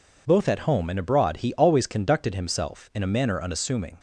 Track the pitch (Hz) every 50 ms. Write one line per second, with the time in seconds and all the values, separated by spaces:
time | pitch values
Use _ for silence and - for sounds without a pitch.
0 | _ _ _ _ _ - 170 202 196 - 104 95 - - 143 101 82 82 92 98
1 | 87 98 131 143 117 80 - - - 120 - - 143 180 160 131 117 - - 110
2 | 98 92 151 - - 120 92 95 90 85 - - 85 71 - - - - _ 110
3 | 95 92 101 120 139 117 95 80 78 90 82 - - - 131 117 87 69 - 82